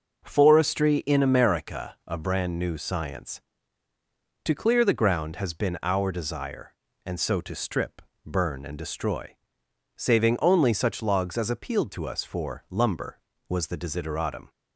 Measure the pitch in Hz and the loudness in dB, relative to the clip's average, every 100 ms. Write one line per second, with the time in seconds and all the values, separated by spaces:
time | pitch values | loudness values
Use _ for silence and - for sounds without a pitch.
0 | _ _ - - 147 156 156 - 151 147 | _ _ -4 6 8 8 6 2 2 2
1 | - 143 135 127 117 85 - 67 60 - | 2 2 4 6 4 2 -2 -10 -10 -14
2 | - 85 85 95 90 87 87 82 - 87 | -8 -4 -2 0 0 -2 -2 -4 -4 -4
3 | 76 67 - - _ _ _ _ _ _ | -4 -8 -12 -16 _ _ _ _ _ _
4 | _ _ _ _ - 151 220 240 220 127 | _ _ _ _ -4 0 2 4 2 4
5 | 107 85 78 82 95 80 98 85 90 95 | 2 2 -4 -6 -8 -2 -4 -2 0 0
6 | 98 87 78 76 69 - - _ _ _ | 0 -2 -6 -6 -8 -10 -16 _ _ _
7 | - 90 - 95 - 82 - 135 - - | -8 -6 -2 -2 -4 -10 -6 -4 -4 -8
8 | - _ - 92 85 67 69 73 78 - | -20 _ -4 -2 0 -2 -8 -8 -10 -4
9 | 110 76 - _ _ _ _ _ _ - | -4 -4 -8 _ _ _ _ _ _ -6
10 | - 113 113 120 165 185 131 107 120 - | 2 4 4 2 4 4 4 2 -2 -2
11 | 110 98 90 117 107 117 - 226 120 - | 0 0 0 -4 -4 -6 -2 -2 -2 -6
12 | 73 57 - 90 76 62 _ 92 117 85 | -6 -6 -6 -6 -6 -8 _ 0 0 0
13 | - - _ _ _ 90 - 82 82 80 | -8 -12 _ _ _ -4 -4 -6 -4 -6
14 | 78 78 78 64 - _ _ | -4 -2 -4 -6 -16 _ _